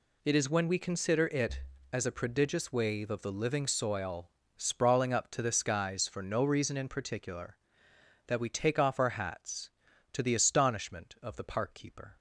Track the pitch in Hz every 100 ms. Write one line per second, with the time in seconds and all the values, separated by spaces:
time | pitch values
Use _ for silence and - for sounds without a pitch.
0 | _ _ 147 147 131 160 165 180 - 175
1 | - 160 160 143 113 - - - - 131
2 | 123 - 123 123 143 170 - 123 110 107
3 | 107 104 104 98 120 147 139 - 113 98
4 | 95 87 87 _ _ _ - - 120 127
5 | 127 120 - - 117 - - 104 98 95
6 | - 98 95 110 143 143 143 139 131 -
7 | - 107 - 87 87 - _ _ _ _
8 | _ _ - 123 117 - 156 151 135 -
9 | 127 110 90 - - - - _ _ _
10 | _ - 123 117 - 151 135 107 - 87
11 | - - 120 - - - 104 - - -
12 | - -